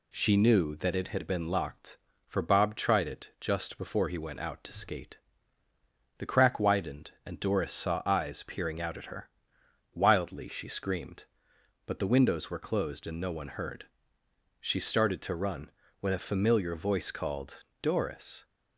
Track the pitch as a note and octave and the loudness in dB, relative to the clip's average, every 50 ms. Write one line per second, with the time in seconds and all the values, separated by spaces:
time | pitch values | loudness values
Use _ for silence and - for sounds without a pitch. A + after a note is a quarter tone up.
0 | _ _ - - - - G2+ G2+ G#2+ A#2 A#2 G2 E2 D2 D2+ D2+ - F2+ E2+ F#2+ | _ _ -6 -2 2 4 6 6 8 8 6 6 4 2 -2 -2 -2 -2 0 -2
1 | F#2 - - G2 - - F#2+ F2 E2 E2 F#2 F2+ D2+ D2 - _ - - - _ | -4 -2 -4 -6 -2 -2 -2 -2 0 0 0 0 -2 -2 -6 _ -18 -20 -20 _
2 | _ _ _ _ _ _ - G2+ E2 - G2+ G2 G#2 G#2 G#2+ - - - A2+ G2+ | _ _ _ _ _ _ -4 -4 2 4 6 6 6 4 0 -4 2 4 4 4
3 | E2+ D2+ C#2 - - - _ _ - - G2+ F#2+ - - - - F#2+ - - G#2+ | 2 0 -6 -10 -14 -20 _ _ 0 0 0 0 0 -4 -4 -8 -10 -2 0 0
4 | F#2 D#2 E2+ E2 D#2 D#2 C#2+ - D#2+ E2 D2 - _ - - - - - E2 C#2 | 0 0 -2 -6 -6 -6 -6 -6 -6 -6 -8 -8 _ -8 -6 -6 -6 -6 -6 -8
5 | B1 _ - _ _ _ _ _ _ _ _ _ _ _ _ _ _ _ _ _ | -8 _ -20 _ _ _ _ _ _ _ _ _ _ _ _ _ _ _ _ _
6 | _ _ _ _ - - - C3 C3 B2 - - G#2 G2+ G2+ G2+ E2 D#2 C#2+ C#2+ | _ _ _ _ -8 2 4 6 6 6 4 4 4 4 4 4 0 -4 -10 -10
7 | D#2 - _ _ _ F2+ F2 E2 - G2 G2 G2 E2+ D#2 - - - F#2+ E2+ - | -14 -16 _ _ _ -10 -8 -2 0 2 2 2 2 0 -2 -2 0 0 0 0
8 | - G2 G2 F2+ D#2 D2 D2 - - - - - F2 E2 D#2 D#2+ E2+ E2 E2 - | 0 0 0 0 0 -4 -8 -10 -12 -10 -6 -4 -4 -4 -4 -4 -6 -6 -6 -8
9 | - - - - - _ _ _ _ _ _ _ _ _ _ _ _ _ _ E2+ | -12 -10 -12 -12 -14 _ _ _ _ _ _ _ _ _ _ _ _ _ _ 4
10 | F#2 G#2+ G#2+ F#2+ F2 - - D2 C2 A#1+ - - - D2 - - - G2 F#2+ F2 | 6 6 6 6 4 -2 -8 -10 -10 -10 -10 -10 -8 -6 -6 -6 -2 -2 -4 -4
11 | - - - - - _ _ _ _ _ _ _ _ _ _ _ _ - G2 - | -4 -10 -14 -16 -18 _ _ _ _ _ _ _ _ _ _ _ _ -8 -4 -2
12 | G2 F#2+ A#2+ C3+ C3 G#2+ F2 D#2+ - - F2 E2 - - A2+ G#2 F2 D2+ C#2+ - | 2 4 6 6 6 6 4 0 -2 -6 -8 -8 -4 -2 0 0 0 -2 -4 -6
13 | - G2+ E2 E2 F2+ F#2 E2 D#2 D2 C#2+ - - F2 - - - - _ _ _ | -6 -6 -6 -4 -4 -4 -4 -4 -8 -8 -6 -6 -6 -6 -8 -12 -16 _ _ _
14 | _ _ _ _ _ _ _ _ _ _ _ _ - - - F#2+ - - - A#2 | _ _ _ _ _ _ _ _ _ _ _ _ -6 -4 -2 0 0 2 4 4
15 | A2 G#2 F#2+ - - - F2+ E2 G2 G2+ F2 C#2 - - _ _ _ _ _ _ | 4 4 2 -2 -4 -6 -4 -2 -2 -4 -4 -6 -10 -12 _ _ _ _ _ _
16 | - G2 F#2+ F#2 - - G#2 F#2+ G2+ A2+ A#2 A2 F2+ E2+ E2+ D#2+ D#2+ G#2 G2+ F#2 | -2 -2 0 -2 -2 -2 0 2 4 4 4 2 2 -2 -4 -2 0 0 0 0
17 | - - - - E2+ D2+ C#2+ C#2 C2+ - - - - _ _ _ - D3 F3+ D#3+ | 0 -2 -4 -2 -4 -4 -4 -4 -6 -10 -12 -18 -18 _ _ _ -4 -2 0 0
18 | G2 C#2+ - - - - - - - _ _ _ _ _ _ | -2 -4 -6 -10 -12 -12 -12 -14 -16 _ _ _ _ _ _